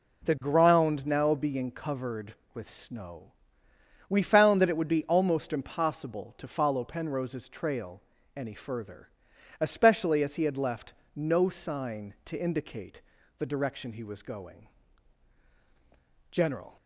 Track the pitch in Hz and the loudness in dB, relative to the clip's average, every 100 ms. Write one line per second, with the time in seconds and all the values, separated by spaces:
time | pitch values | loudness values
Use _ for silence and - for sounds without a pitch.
0 | _ _ - 156 139 156 170 170 160 151 | _ _ -2 -2 2 6 6 6 4 0
1 | 139 147 151 151 147 131 127 - 151 139 | -2 0 2 2 0 -2 -6 -6 -6 -6
2 | 127 110 104 - _ 113 107 - - 120 | -6 -8 -10 -18 _ -14 -12 -14 -12 -12
3 | 90 85 98 _ _ _ _ _ _ _ | -12 -14 -18 _ _ _ _ _ _ _
4 | _ 202 185 214 214 196 180 160 156 160 | _ 0 6 8 8 8 4 2 2 0
5 | - 175 190 160 - 147 - - 160 - | 4 2 4 0 -2 -6 -4 -2 -2 -2
6 | 131 104 92 - 131 - 147 135 120 170 | -10 -10 -10 -14 -10 0 0 0 -4 -6
7 | 160 135 131 131 - - 160 131 92 92 | -4 -4 -4 -8 -12 -6 -4 -2 -6 -14
8 | _ _ _ 143 120 101 - 123 104 - | _ _ _ -10 -10 -10 -8 -8 -8 -16
9 | - _ _ _ - - 156 - 226 202 | -20 _ _ _ -20 -4 -4 6 6 6
10 | 175 151 139 - 156 135 135 117 - _ | 2 2 2 0 -2 0 -4 -4 -12 _
11 | _ - 156 170 185 - - 143 127 107 | _ -8 0 2 2 -2 -8 -6 -6 -8
12 | 104 - - 160 170 156 - 113 90 - | -10 -16 -12 -4 -2 -4 -6 -12 -12 -18
13 | _ _ _ _ 143 139 139 - 123 110 | _ _ _ _ -6 -2 -2 -4 -12 -10
14 | 107 101 - 107 87 - - _ _ _ | -10 -12 -10 -12 -12 -18 -20 _ _ _
15 | _ _ _ _ _ _ _ _ _ _ | _ _ _ _ _ _ _ _ _ _
16 | _ _ _ - 160 117 - - | _ _ _ 0 0 -2 -12 -20